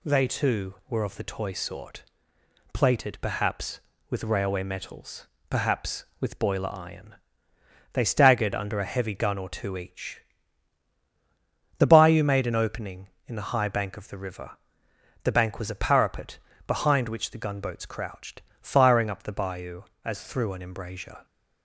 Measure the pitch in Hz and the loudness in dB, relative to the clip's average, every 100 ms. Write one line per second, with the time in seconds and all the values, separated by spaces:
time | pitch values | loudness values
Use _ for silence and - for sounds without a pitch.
0 | 156 139 131 - 139 110 95 - _ 113 | 2 2 0 0 0 0 -4 -10 _ -2
1 | 101 - - - 101 92 - 71 60 - | -2 -6 -12 -6 -6 -4 -8 -8 -12 -16
2 | _ _ _ _ _ _ _ - 135 123 | _ _ _ _ _ _ _ 0 2 2
3 | 107 - 107 - 101 - - - _ _ | -4 -6 -6 0 -2 -2 -10 -12 _ _
4 | _ - 110 104 98 98 95 95 - - | _ -6 0 0 0 -2 -4 -6 -8 -14
5 | - - - _ _ 120 107 101 - - | -14 -18 -20 _ _ -2 0 0 -4 -10
6 | - _ 117 - 107 95 95 98 87 90 | -14 _ -6 -2 0 0 -4 -6 -12 -14
7 | 101 - _ _ _ _ _ _ _ - | -18 -20 _ _ _ _ _ _ _ -2
8 | 113 - 139 123 107 107 104 104 95 127 | 0 6 8 8 2 -2 -4 -4 -2 -4
9 | 110 101 107 98 92 - 101 92 87 - | -4 -2 -2 -2 -6 -8 -6 -6 -10 -12
10 | - - _ _ _ _ _ _ _ _ | -14 -14 _ _ _ _ _ _ _ _
11 | _ _ _ _ _ _ _ _ 135 160 | _ _ _ _ _ _ _ _ 8 10
12 | 160 160 147 135 120 113 110 - 104 92 | 10 6 4 2 2 2 0 -2 -8 -10
13 | 95 _ - 110 98 117 104 101 98 107 | -16 _ -8 -8 -4 -2 0 -2 -4 -8
14 | - 95 95 - 65 - _ _ _ _ | -12 -10 -10 -10 -16 -16 _ _ _ _
15 | _ _ 127 113 113 - 113 107 - 139 | _ _ 2 2 2 -2 -8 -4 4 4
16 | 104 - - - _ - - - 147 139 | 4 -2 -12 -16 _ -20 -4 0 2 2
17 | 110 110 - 110 107 101 98 87 - - | 0 -6 -6 -6 -6 -4 -6 -8 -12 -8
18 | 92 - - - - _ - 139 127 120 | -8 -10 -16 -18 -20 _ 0 6 8 6
19 | 110 95 - 101 95 90 90 87 - _ | 2 -4 -6 -4 -4 -4 -8 -10 -14 _
20 | 117 107 - 135 110 92 90 92 90 90 | -8 -8 -6 -2 -2 -4 -8 -10 -10 -10
21 | - - _ _ _ _ | -12 -14 _ _ _ _